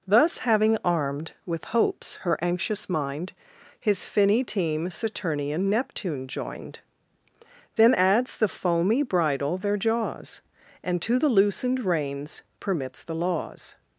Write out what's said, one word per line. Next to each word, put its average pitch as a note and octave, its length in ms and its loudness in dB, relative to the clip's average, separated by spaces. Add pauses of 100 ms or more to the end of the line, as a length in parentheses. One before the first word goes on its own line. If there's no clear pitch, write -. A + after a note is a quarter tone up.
Thus B3 320 4
having A3 440 4
arm'd D3+ 500 -2 (120)
with E3 200 -4
hopes - 500 0
her F3 260 0
anxious F3 480 -2
mind, D3+ 440 -4 (460)
His G#3 240 0
finny G#3 400 2
team E3 460 -2
Saturnian E3 800 -2
Neptune F#3 580 -2
join'd, C3 520 -8 (960)
Then A#3 180 6
adds G3+ 460 2
the G#3+ 100 2
foamy F3+ 540 0
bridle D#3 560 0
their G3+ 180 0
jaws, A3 640 -2 (420)
And F3+ 200 -2
to A#3+ 160 0
the D4 100 2
loosen'd B3 560 2
reins D3 580 -2 (180)
permits C#3+ 420 -4
the E3 120 -6
laws. E3 600 -4 (240)